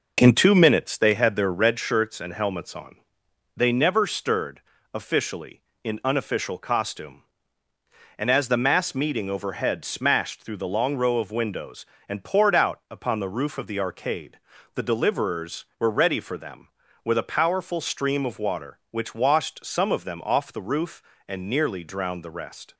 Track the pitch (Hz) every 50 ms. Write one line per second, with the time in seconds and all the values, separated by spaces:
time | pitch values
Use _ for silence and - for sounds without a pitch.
0 | _ _ _ - 123 123 120 - - 196 208 185 170 151 113 87 - - - -
1 | 110 107 104 101 120 113 101 104 101 95 90 90 107 117 117 117 - - 123 110
2 | 110 107 - - 87 87 82 - 107 101 95 87 87 - - 80 73 67 - _
3 | _ _ _ _ _ _ _ _ _ _ _ - 120 123 120 123 143 175 180 220
4 | 208 - - - _ 135 113 95 80 71 69 - _ _ _ _ _ _ - 110
5 | - - 165 147 - - - 85 78 67 - _ _ _ _ _ _ 117 107 110
6 | - 131 143 139 - - 127 110 - - 92 - - - 120 113 110 - - -
7 | 78 71 65 64 _ _ _ _ _ _ _ _ _ _ _ _ _ _ _ -
8 | - - _ - 107 120 131 143 135 113 123 120 127 135 151 180 180 - - 131
9 | 147 156 139 117 101 95 98 95 101 98 87 - 127 120 92 85 - - - -
10 | 127 139 139 117 90 - - _ _ - 107 87 95 90 98 110 120 139 147 127
11 | 127 123 120 120 107 95 110 117 117 110 90 82 76 67 - - - _ _ _
12 | _ - 101 101 _ - - 202 214 208 180 165 131 92 - _ _ _ 113 -
13 | - 127 113 107 98 95 95 117 139 147 - - - 98 104 98 98 92 - -
14 | - 131 110 87 76 65 - _ _ _ - - - _ _ - - 120 117 113
15 | 143 202 202 151 110 98 87 82 82 82 - - - _ _ _ 117 113 104 127
16 | 165 175 151 113 - - 92 82 80 73 67 65 73 _ _ _ _ _ _ _
17 | _ 113 117 113 107 - - 165 160 170 180 190 180 - 175 165 - - - -
18 | 139 139 139 143 139 127 110 - 107 101 92 80 73 69 69 _ _ _ - 113
19 | 110 - - 113 123 139 147 160 143 - _ - - - - - 190 214 185 107
20 | 87 92 85 85 - - 117 139 139 - - 110 95 101 135 156 165 165 - -
21 | _ - _ _ _ - 98 92 92 98 120 147 156 131 101 90 85 78 95 98
22 | 95 90 90 90 80 82 80 85 78 71 - - - - _